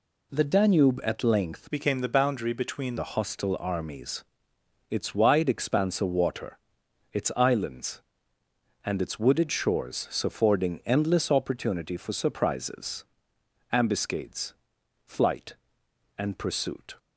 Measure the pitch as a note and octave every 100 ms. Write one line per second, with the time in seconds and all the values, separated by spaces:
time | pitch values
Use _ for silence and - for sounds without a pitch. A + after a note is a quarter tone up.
0 | _ _ _ C#3 C#3+ F#3+ G#3+ F3 C#3 B2
1 | A2+ G#2+ A#2+ G#2+ E2+ - - D3 C#3+ C3
2 | B2 C3+ C#3 C3 A#2 A#2+ B2 - C3 A#2+
3 | - - G#2 - G2 F#2 F#2 F2 D#2+ C#2
4 | A#1+ - _ _ _ _ _ _ _ A2
5 | - G2+ A2+ D3+ D3 A#2 - G#2 F#2+ -
6 | F#2+ F2+ F2 - - - _ _ _ _
7 | _ G#2 - - B2+ A#2+ E2 B1+ - -
8 | _ _ _ _ _ _ _ _ - G2
9 | F2+ - A#2 C#3 D#3 - - E2+ B1+ -
10 | - - F#2+ - A2 G2+ F2+ F2 - C3+
11 | D#3 E3+ - C#3 - B2+ A#2 F2+ D#2+ F2
12 | - - D3+ - F2+ C2 - - - -
13 | _ _ _ _ _ _ _ B2 A#2 G#2
14 | - E2+ B1 - - _ _ _ _ _
15 | _ - G#2 C2+ - - _ _ _ _
16 | _ - G2+ G2 F#2+ - - - - -
17 | _